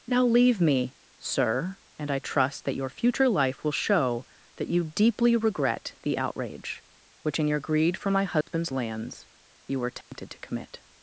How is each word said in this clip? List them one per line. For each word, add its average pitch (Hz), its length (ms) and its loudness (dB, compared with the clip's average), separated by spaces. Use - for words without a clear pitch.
Now 254 180 2
leave 240 340 4
me, 135 360 2
sir, 135 580 -2
and 147 100 -4
I 139 100 0
trust - 460 0
that 135 100 -2
your 135 140 -4
future 254 400 2
life 139 340 0
will 151 80 0
show 131 540 0
that - 120 -6
you 170 280 0
deeply 233 400 4
regret 185 680 -2
the 147 160 -2
outrage 120 680 -6
which 151 160 -2
in 151 80 2
your 151 120 0
greed 156 380 0
for - 120 -4
my 196 140 2
husband's 165 500 -2
lands 117 560 -6
you 135 140 -2
were 120 100 -2
tempted - 400 -14
to - 80 -16
commit." - 400 -8